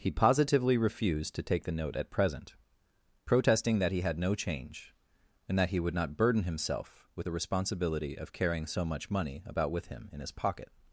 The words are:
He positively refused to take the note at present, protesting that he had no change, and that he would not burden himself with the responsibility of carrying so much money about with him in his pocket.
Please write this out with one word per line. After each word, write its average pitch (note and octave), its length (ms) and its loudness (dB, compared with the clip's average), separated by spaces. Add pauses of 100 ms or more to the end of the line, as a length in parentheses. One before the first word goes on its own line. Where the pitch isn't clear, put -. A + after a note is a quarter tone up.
He G2 80 0
positively B2+ 680 4
refused F#2+ 560 0
to F2+ 80 -4
take - 220 0
the E2 140 -2
note D#2 160 -4
at C#2 140 -4
present, F2+ 460 -2 (720)
protesting A#2 520 4
that F2+ 140 2
he F#2 100 0
had E2+ 160 -2
no F2+ 160 2
change, C#2+ 640 -6 (520)
and F#2+ 120 2
that F2+ 100 4
he F#2 100 0
would E2+ 140 0
not D#2 240 -2
burden A2+ 240 4
himself D#2 760 -4
with F2 120 -6
the E2+ 80 -4
responsibility E2+ 840 -2
of - 140 -8
carrying E2+ 340 0
so F2 200 -2
much D#2+ 260 -4
money E2+ 340 -2
about D#2+ 280 -2
with E2+ 140 -4
him - 260 -12
in C#2+ 80 -10
his C2 100 -8
pocket. - 400 -6 (220)